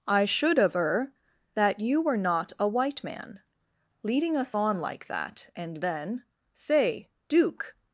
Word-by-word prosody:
I 200 0 +4
should 305 +11 +3
aver 185 - +2 0.4
that 205 -1 +2
you 260 +9 +2
were 295 -7 +1
not 175 -3 0
a 205 - +2
white 255 +6 -1
man. - - -11 0.6
Leading 280 +9 0
us 260 -5 -1
on 210 -2 +1
like - - -7
that, - - -5
and 165 -2 -9
then 180 +8 -4 0.3
Say, 305 +11 +1 0.2
Duke! 335 +2 +2
215 Hz, 145 wpm, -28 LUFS, 190-285 Hz, 0.6 s, I